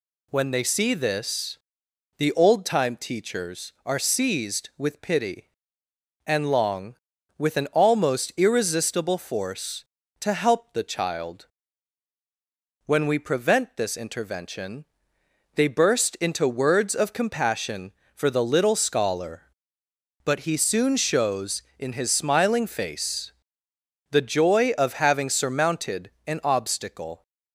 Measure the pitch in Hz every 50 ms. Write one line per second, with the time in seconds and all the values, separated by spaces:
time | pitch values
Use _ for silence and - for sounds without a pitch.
0 | _ _ _ _ _ _ - 139 135 135 127 127 123 - - - 208 240 254 165
1 | 131 110 98 101 117 - - - - - - _ _ _ _ _ _ _ _ _
2 | _ _ _ _ 147 147 - 165 165 196 240 208 185 - 185 147 131 123 120 -
3 | - - 127 110 - - - 95 90 87 92 - - - _ _ _ 123 139 135
4 | - - - - 262 262 208 139 110 101 101 - - - _ - 139 147 - _
5 | - - 170 139 117 98 87 - _ _ _ _ _ _ _ _ _ _ _ _
6 | _ _ _ _ _ - 156 151 147 143 139 123 110 104 98 95 95 107 127 _
7 | _ _ _ _ _ _ _ - 147 156 - 156 143 - - 156 185 220 233 220
8 | 175 139 131 127 - - - - 180 202 233 240 220 175 160 165 160 - - 175
9 | 160 170 185 175 - - 135 107 95 92 95 - - - - - - _ _ _
10 | _ _ _ _ - 208 196 165 180 233 233 233 _ _ _ 117 107 - - -
11 | 98 90 85 82 82 85 90 98 - _ _ _ _ _ _ _ _ _ _ _
12 | _ _ _ _ _ _ _ _ _ _ _ _ _ _ _ _ _ - 147 151
13 | 151 147 151 147 _ - 151 123 120 151 208 262 247 - _ - 113 104 - -
14 | 117 107 - 120 110 98 101 90 87 - - - 95 95 110 139 151 _ _ _
15 | _ _ _ _ _ _ _ _ _ _ _ - 151 147 120 - 160 190 240 247
16 | - - - - 170 165 - - 160 131 120 117 135 143 170 202 214 202 - -
17 | 214 208 - - 240 220 - 160 143 113 110 - - - 110 98 92 95 _ _
18 | _ _ _ - - 143 123 127 120 117 135 170 190 214 220 208 - - - 120
19 | 104 98 92 90 90 82 82 - _ _ _ _ _ _ _ _ _ _ _ _
20 | _ _ _ _ _ 151 143 139 - 160 156 - - - - 220 247 269 269 254
21 | - - - 131 113 104 98 98 98 101 - - _ _ _ - 135 127 117 127
22 | 127 117 - - - 147 139 156 180 202 226 240 233 - - - 101 82 76 -
23 | - - - - - - _ _ _ _ _ _ _ _ _ _ _ _ _ _
24 | _ _ - 147 135 117 - 147 156 175 196 220 247 254 - - 139 127 - -
25 | 156 143 147 139 139 135 - - - 131 127 139 156 165 170 - - - 98 90
26 | 92 - _ _ _ 151 156 160 - 143 135 123 113 - - - - 98 _ -
27 | 82 80 82 _ _ _ _ _ _ _